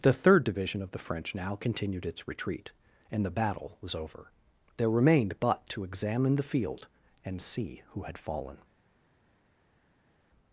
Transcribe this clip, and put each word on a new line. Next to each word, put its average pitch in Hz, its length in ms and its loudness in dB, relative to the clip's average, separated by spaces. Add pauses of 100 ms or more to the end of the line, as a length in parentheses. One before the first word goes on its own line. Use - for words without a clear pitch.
The 135 120 6
third 185 300 6
division 98 380 -2
of 95 100 -8
the - 60 -10
French - 380 -6
now 95 200 -4
continued 98 520 -2
its - 200 -8
retreat, - 440 -6 (400)
and 107 120 0
the 95 60 0
battle 98 520 -2
was 90 120 -4
over. - 380 -8 (460)
There 113 120 2
remained 120 520 4
but - 300 0
to 107 120 -6
examine 110 540 0
the 143 60 0
field 95 440 -4 (380)
and 92 160 -6
see - 500 0
who 92 120 -8
had - 140 -10
fallen. 71 420 -8 (1900)